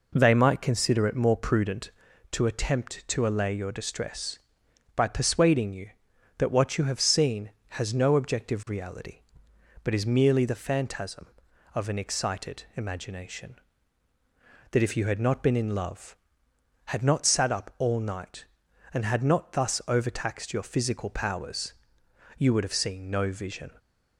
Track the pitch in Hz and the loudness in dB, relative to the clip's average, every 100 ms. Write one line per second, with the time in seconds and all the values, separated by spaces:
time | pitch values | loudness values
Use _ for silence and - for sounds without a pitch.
0 | _ 131 120 120 131 123 - 117 - 117 | _ 4 6 8 6 4 0 0 2 2
1 | 107 131 117 110 - 113 98 98 - _ | 2 2 2 2 2 2 2 -4 -10 _
2 | _ _ _ - 113 110 - 131 - - | _ _ _ -2 0 0 -2 -2 -2 -14
3 | - - 113 107 101 101 98 107 - - | -6 -2 0 0 -2 -2 -6 -6 -8 -6
4 | - - - - _ _ _ _ _ - | -8 -8 -10 -12 _ _ _ _ _ 0
5 | 113 - - - 165 143 104 95 104 _ | 0 2 0 6 6 6 0 -6 -14 _
6 | _ _ _ - 139 127 135 - 139 127 | _ _ _ -2 2 4 2 0 -2 0
7 | - - 147 107 104 _ _ - 110 127 | 2 4 2 0 -8 _ _ -6 -2 2
8 | 135 147 127 117 - 110 107 101 90 - | 4 4 2 -6 -2 -6 -4 -6 -6 -12
9 | - - _ - _ _ _ - - 107 | -14 -16 _ -20 _ _ _ -8 -2 0
10 | 107 123 135 131 123 117 - 135 131 - | 2 4 6 4 0 -2 -2 -2 -2 -8
11 | 98 - - _ _ _ _ 120 104 101 | -10 -12 -20 _ _ _ _ -6 -4 -6
12 | 98 - 110 92 - - - - 104 90 | -4 -4 -2 -4 -8 -14 -12 -8 -6 -8
13 | - 92 92 - - 131 _ _ _ _ | -10 -12 -12 -14 -16 -20 _ _ _ _
14 | _ _ _ _ _ - _ 127 110 117 | _ _ _ _ _ -20 _ 2 2 0
15 | 104 104 120 131 135 123 107 101 87 - | -2 0 0 2 2 2 0 -2 -4 -10
16 | - - _ _ _ _ _ _ - 110 | -18 -20 _ _ _ _ _ _ -8 0
17 | 131 151 - - 127 104 - _ 123 117 | 2 2 2 2 2 0 -6 _ 0 0
18 | 107 92 - - - _ _ _ - 131 | -2 -6 -8 -18 -20 _ _ _ -6 -4
19 | 107 120 135 170 - - 127 - - 120 | 0 0 2 2 0 -2 -2 -4 0 0
20 | 120 - 113 - - 110 - 135 123 110 | 0 -4 -6 -8 -8 -8 -2 -2 0 -4
21 | 104 - 107 92 71 - - - _ _ | -6 -4 -4 -4 -8 -10 -10 -14 _ _
22 | _ _ - - 135 110 98 - 107 95 | _ _ -20 0 2 4 0 -2 -4 -6
23 | 95 98 98 95 98 - 85 - _ _ | -4 0 0 -2 -10 -10 -14 -18 _ _
24 | _ | _